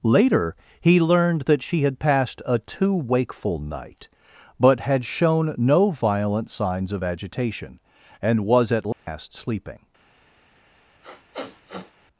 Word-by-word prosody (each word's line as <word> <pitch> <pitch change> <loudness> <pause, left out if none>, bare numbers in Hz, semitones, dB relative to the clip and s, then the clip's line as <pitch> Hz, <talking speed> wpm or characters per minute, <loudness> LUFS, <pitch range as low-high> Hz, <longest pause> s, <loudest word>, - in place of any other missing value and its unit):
Later, 115 - +3 0.2
he 175 +1 +6
learned 170 -1 +3
that 145 0 +2
she 160 +3 -2
had 140 -2 0
passed 135 -5 0
a 125 -2 +1
too 195 - -2
wakeful 125 - -2
night, 75 +1 -12 0.5
but 130 0 +6
had 135 0 -1
shown 160 +3 +1
no 145 +12 +4
violent 105 - -1
signs 95 -1 -4
of 95 -2 -4
agitation, 100 +6 -6 0.4
and 110 0 +1
was 120 +1 +3
at 110 -3 -1
last 85 -8 -9
sleeping. - - -9
125 Hz, 120 wpm, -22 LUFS, 105-155 Hz, 0.5 s, he